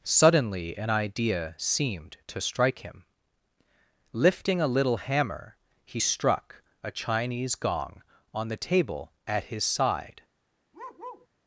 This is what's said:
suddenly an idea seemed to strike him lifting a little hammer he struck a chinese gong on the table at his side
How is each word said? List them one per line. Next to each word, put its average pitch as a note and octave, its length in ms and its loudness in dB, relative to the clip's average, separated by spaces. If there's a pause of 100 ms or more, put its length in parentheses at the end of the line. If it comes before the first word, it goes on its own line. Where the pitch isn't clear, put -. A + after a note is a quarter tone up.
suddenly A2 760 4
an A2 100 -2
idea G#2+ 680 0
seemed F#2+ 680 -4
to - 160 -8
strike - 380 0
him - 240 -16 (1080)
lifting F3 480 4
a C#3+ 100 2
little B2 280 2
hammer B2 580 -2 (280)
he - 160 -6
struck - 640 0 (240)
a G#2+ 80 -8
chinese B2 640 -2
gong E2+ 460 -4 (320)
on A2 160 -4
the A2 80 -4
table G2 560 0 (140)
at G#2+ 180 -2
his G#2+ 200 -4
side - 560 -2 (1300)